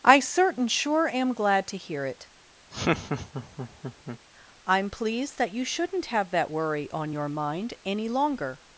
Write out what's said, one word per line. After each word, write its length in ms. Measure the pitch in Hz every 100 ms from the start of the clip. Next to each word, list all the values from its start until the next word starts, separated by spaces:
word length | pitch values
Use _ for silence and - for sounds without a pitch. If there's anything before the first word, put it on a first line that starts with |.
"I 160 | 220 277
certain 480 | 269 - 370 247 240
sure 400 | - 294 311 320
am 260 | 254 254
glad 340 | 233 208 196 190
to 100 | 190
hear 280 | - 147
it! 240 | 135 120 - - - - - - 170 156 - 135 - 139 - - 123 - 135 - - 117 - - - - -
I'm 240 | 190 196
pleased 480 | - 220 226 277 -
that 140 | 220
you 120 | 220
shouldn't 420 | 254 - 349 370 -
have 240 | 226 185
that 200 | 175 -
worry 420 | 156 160 151 147
on 220 | 160 156
your 180 | 147 147
mind 460 | 151 147 160 233 -
any 240 | 190 208 226
longer." 540 | 247 294 269 135 127 -